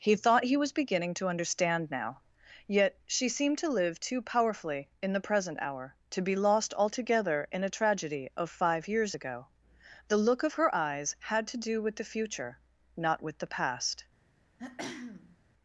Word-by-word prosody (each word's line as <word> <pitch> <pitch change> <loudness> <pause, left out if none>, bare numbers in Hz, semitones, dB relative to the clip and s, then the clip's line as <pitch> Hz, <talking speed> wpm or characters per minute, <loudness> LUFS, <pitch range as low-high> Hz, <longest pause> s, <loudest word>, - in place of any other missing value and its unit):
He 215 0 +6
thought 235 +4 +6
he 270 +3 +4
was 290 -1 +1
beginning 185 - 0
to 190 - 0
understand 170 -2 +1
now, 130 - -5 0.4
yet 200 -1 +4
she 255 -2 +2
seemed 285 +4 +1
to 340 - -1
live 175 - +1
too 255 -1 -3
powerfully 195 -11 0
in 195 0 -2
the 200 - +1
present 190 -6 0
hour 135 -1 -6
to 190 - -2
be 195 +1 +1
lost 205 +2 +4
altogether 210 - +1
in 185 0 -3
a 195 - +1
tragedy 165 -11 0
of 170 -1 -3
five 165 -1 +1
years 215 -3 0
ago. 130 -5 -8 0.6
The 210 - +3
look 245 +7 +3
of 310 - +1
her 320 +1 +3
eyes 145 -2 -1
had 220 0 -1
to 250 - -6
do 225 -1 -2
with 220 0 -2
the 230 - -6
future, 220 - -5 0.3
not 160 -1 0
with 155 -1 -8
the - - -6
past. - - -2
200 Hz, 175 wpm, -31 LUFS, 165-225 Hz, 0.6 s, He